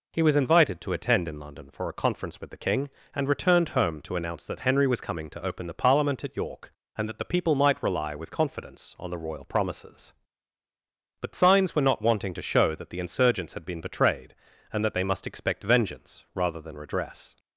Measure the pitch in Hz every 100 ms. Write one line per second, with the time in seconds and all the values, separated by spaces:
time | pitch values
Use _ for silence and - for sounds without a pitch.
0 | _ - 160 143 127 170 147 90 - 87
1 | - 113 82 76 73 73 69 - 90 -
2 | 127 110 95 - - - 185 196 139 _
3 | _ 143 135 143 - 175 165 131 92 76
4 | - 90 85 85 - 95 123 139 139 123
5 | - 85 78 80 92 - 87 - 123 139
6 | 147 139 135 - 80 67 - _ _ -
7 | 107 - - 175 170 139 143 - 110 87
8 | 76 76 82 - 151 - - 67 - -
9 | 90 87 80 76 67 113 95 - - -
10 | - _ _ _ _ _ _ _ _ _
11 | _ _ - - 180 196 190 151 135 -
12 | 110 107 98 87 - 131 92 78 85 90
13 | 90 - 127 117 82 - 82 82 - -
14 | 123 71 65 _ _ _ _ 107 107 92
15 | 95 95 - - - 90 101 123 104 65
16 | - - _ 92 90 80 78 76 76 95
17 | 73 - - _ _